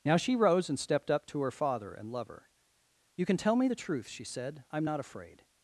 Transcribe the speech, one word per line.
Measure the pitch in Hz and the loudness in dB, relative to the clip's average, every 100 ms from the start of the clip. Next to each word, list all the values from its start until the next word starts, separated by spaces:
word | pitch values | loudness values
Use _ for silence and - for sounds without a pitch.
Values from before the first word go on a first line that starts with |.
Now | 147 165 | 4 4
she | - | 4
rose | 254 208 180 170 | 4 6 6 2
and | 139 | -6
stepped | - 147 - | 0 -2 2
up | 147 - | -2 -2
to | 147 | -4
her | 135 | -4
father | - 147 120 98 | -2 -2 -2 -8
and | - 107 | -12 -10
lover. | 123 113 78 _ _ _ _ _ _ _ | -8 -10 -14 _ _ _ _ _ _ _
"You | - 180 | -4 0
can | 185 | 2
tell | 214 | 4
me | 240 | 4
the | 254 | 2
truth," | 233 - 143 101 | 0 -4 -4 -6
she | - | -12
said. | 110 139 127 151 - | -10 -8 -8 -10 -8
"I'm | 156 | -4
not | 156 151 | -2 -4
afraid." | 127 101 85 80 _ _ | -8 -14 -18 -20 _ _